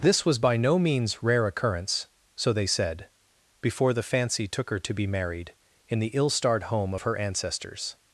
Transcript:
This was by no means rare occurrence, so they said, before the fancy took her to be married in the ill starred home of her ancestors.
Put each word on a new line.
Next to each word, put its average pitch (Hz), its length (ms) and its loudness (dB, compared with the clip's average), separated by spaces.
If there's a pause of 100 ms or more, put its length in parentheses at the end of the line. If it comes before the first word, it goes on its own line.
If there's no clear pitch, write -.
This 180 240 4
was 143 140 4
by 120 180 4
no 135 220 4
means 135 420 0
rare 117 240 4
occurrence, 98 600 -2 (280)
so - 160 0
they 104 140 0
said, 85 420 -2 (540)
before 127 320 2
the 117 80 0
fancy 120 460 -2
took - 240 -6
her 104 80 -2
to - 160 -6
be 101 100 0
married 87 480 -4 (360)
in 113 100 0
the 110 160 0
ill 143 160 2
starred 117 320 2
home 98 320 -2
of 92 80 -4
her 113 160 -2
ancestors. 92 800 -6 (160)